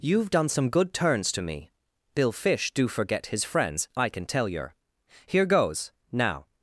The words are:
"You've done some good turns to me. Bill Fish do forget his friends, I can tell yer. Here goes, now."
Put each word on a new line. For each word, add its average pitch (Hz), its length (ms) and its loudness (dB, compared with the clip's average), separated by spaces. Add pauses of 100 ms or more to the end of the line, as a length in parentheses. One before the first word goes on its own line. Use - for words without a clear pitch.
"You've 196 280 2
done 156 180 4
some 135 200 2
good 180 240 2
turns 135 400 2
to 95 100 -4
me. 78 260 -6 (460)
Bill 131 160 2
Fish - 420 0
do 131 140 2
forget 107 400 -2
his - 160 -4
friends, 87 540 -2
I 123 120 0
can 90 180 -8
tell 120 220 -2
yer. 76 260 -6 (520)
Here 190 180 2
goes, 160 460 0 (220)
now." 107 340 -2 (160)